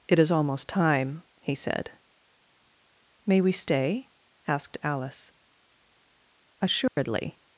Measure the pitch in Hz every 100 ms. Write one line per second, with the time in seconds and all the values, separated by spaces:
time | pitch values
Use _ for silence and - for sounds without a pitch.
0 | - 165 156 165 147 135 - 196 165 143
1 | 135 156 _ _ - 139 - - - -
2 | _ _ _ _ _ _ _ _ _ _
3 | _ _ - 190 185 185 - 139 135 226
4 | - _ _ _ - 143 - - 151 139
5 | 131 - - _ _ _ _ _ _ _
6 | _ _ _ _ _ _ 190 - 262 -
7 | 127 110 - - _